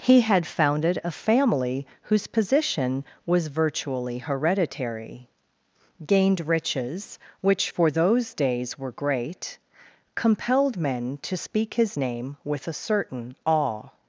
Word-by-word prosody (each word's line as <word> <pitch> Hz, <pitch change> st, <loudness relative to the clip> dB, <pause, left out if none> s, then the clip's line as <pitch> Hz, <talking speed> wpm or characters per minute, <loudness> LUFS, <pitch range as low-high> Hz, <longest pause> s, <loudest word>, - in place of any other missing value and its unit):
He 255 Hz, 0 st, +9 dB
had 195 Hz, -7 st, +3 dB
founded 155 Hz, +3 st, +2 dB
a 175 Hz, -, -3 dB
family 145 Hz, -, +1 dB, 0.2 s
whose 215 Hz, -2 st, +2 dB
position 185 Hz, -, +1 dB, 0.2 s
was 175 Hz, -2 st, +2 dB
virtually 135 Hz, -5 st, -2 dB
hereditary, 135 Hz, -, -2 dB, 0.8 s
gained 190 Hz, -4 st, +3 dB
riches 165 Hz, +1 st, -2 dB, 0.2 s
which 195 Hz, 0 st, +3 dB
for 165 Hz, -2 st, +2 dB
those 205 Hz, -, +2 dB
days 125 Hz, -2 st, -1 dB
were 135 Hz, -2 st, -6 dB
great, 145 Hz, -, -3 dB, 0.6 s
compelled 250 Hz, +4 st, +2 dB
men 135 Hz, -4 st, -3 dB
to 185 Hz, -, -3 dB
speak 215 Hz, +5 st, -3 dB
his 225 Hz, -9 st, +1 dB
name 130 Hz, +1 st, -3 dB
with 145 Hz, 0 st, -4 dB
a 165 Hz, -, -3 dB
certain 130 Hz, -, -3 dB
awe. 145 Hz, -9 st, 0 dB
160 Hz, 120 wpm, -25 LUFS, 130-195 Hz, 0.8 s, He